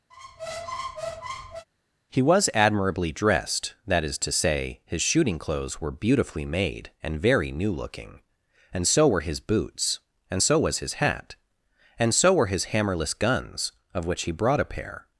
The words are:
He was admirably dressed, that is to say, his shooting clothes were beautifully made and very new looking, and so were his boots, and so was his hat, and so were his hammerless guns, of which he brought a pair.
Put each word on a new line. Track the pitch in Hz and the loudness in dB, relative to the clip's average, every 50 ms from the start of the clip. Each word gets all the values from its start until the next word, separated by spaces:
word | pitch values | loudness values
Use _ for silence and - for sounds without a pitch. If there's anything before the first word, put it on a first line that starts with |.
| _ _ 1017 1047 1077 1077 1077 605 640 659 659 679 679 988 1047 1047 1077 1047 1077 - 659 659 640 659 988 1047 1047 1077 1077 1077 - 659 - _ _ _ _ _ _ _ _ _ | _ _ -20 -20 -20 -20 -16 -14 -12 -10 -10 -10 -8 -8 -8 -8 -8 -10 -10 -8 -10 -10 -10 -10 -12 -12 -12 -12 -12 -14 -16 -16 -16 _ _ _ _ _ _ _ _ _
He | - 131 | 0 2
was | 127 147 175 202 196 - | 4 4 4 4 4 2
admirably | - 113 107 107 104 104 95 95 85 95 87 82 | 2 4 4 4 4 2 0 0 0 0 -2 -2
dressed, | 76 - 107 107 95 73 - - - - - - - _ _ | -2 2 2 4 4 4 0 -2 -6 -6 -6 -8 -12 _ _
that | 101 92 85 | 0 2 2
is | 78 73 69 - | 2 0 -4 -4
to | - 76 | -4 -2
say, | 71 - - 85 76 71 65 65 64 _ _ | -2 0 2 2 2 2 -2 -6 -8 _ _
his | _ 87 82 | _ -4 -2
shooting | - - - 160 165 117 85 | -2 2 2 2 2 2 0
clothes | 73 - - 78 71 67 67 - - | -2 -4 -4 -4 -2 -4 -6 -8 -6
were | 80 73 | -6 -6
beautifully | 65 - - 107 139 156 160 - - 80 73 | -6 -2 2 4 4 4 2 0 -2 -6 -4
made | 71 76 92 98 76 57 57 - - _ _ - | -2 -2 0 0 -2 -2 -6 -14 -18 _ _ -6
and | 76 78 76 | -6 -4 0
very | 82 117 135 117 78 67 | 2 4 4 4 2 -2
new | 65 76 95 107 | -2 -2 -2 -2
looking, | 92 67 60 - - - 55 50 - - _ _ _ _ _ _ _ _ _ _ | -2 -2 -6 -8 -10 -14 -14 -16 -18 -20 _ _ _ _ _ _ _ _ _ _
and | - 95 87 | -4 -2 0
so | - - 151 156 | 2 4 6 6
were | 143 101 85 | 6 4 2
his | 78 87 76 - | 0 -2 -4 -6
boots, | _ - 104 104 69 - _ - - - - - _ _ _ _ _ _ | _ 0 0 0 0 -2 _ -4 -4 -4 -4 -6 _ _ _ _ _ _
and | 98 95 | -2 0
so | - - 147 160 | 2 2 4 2
was | 110 80 73 | 2 0 0
his | - 71 - - | -2 -6 -8 -4
hat, | - 147 139 - - - _ - _ _ _ _ _ _ _ _ _ _ _ _ | -2 0 -2 -2 -4 -8 _ -20 _ _ _ _ _ _ _ _ _ _ _ _
and | - 120 117 110 | 0 0 2 4
so | - - 185 | 6 6 6
were | 196 165 120 | 6 6 4
his | 95 98 85 - | 2 0 -2 -2
hammerless | - - 107 104 101 92 82 78 - - | 0 0 0 0 0 0 -2 -2 -4 -2
guns, | _ - 113 127 92 60 53 - - - - _ _ _ _ _ | _ 0 2 2 0 -2 -6 -8 -6 -8 -8 _ _ _ _ _
of | 92 85 | -4 -2
which | 85 87 - - | -2 -2 -2 -2
he | 90 | -6
brought | 80 78 104 120 143 127 | -2 0 0 2 2 2
a | 90 | 0
pair. | - - - - - - - - _ _ | -2 -4 -10 -10 -10 -12 -14 -16 _ _